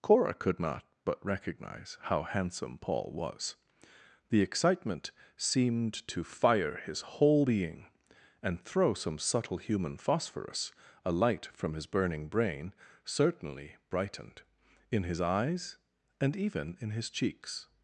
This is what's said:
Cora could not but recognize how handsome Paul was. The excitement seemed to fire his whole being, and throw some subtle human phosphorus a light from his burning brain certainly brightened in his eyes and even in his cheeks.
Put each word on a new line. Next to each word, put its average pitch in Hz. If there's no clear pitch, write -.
Cora 220
could -
not 80
but -
recognize -
how 80
handsome 87
Paul 60
was. 76
The 107
excitement 107
seemed 117
to 87
fire 101
his -
whole 147
being, 101
and 90
throw 175
some 80
subtle -
human 87
phosphorus -
a 90
light 98
from -
his 78
burning 82
brain 90
certainly 76
brightened 92
in 107
his 87
eyes 110
and 196
even 90
in 107
his 107
cheeks. -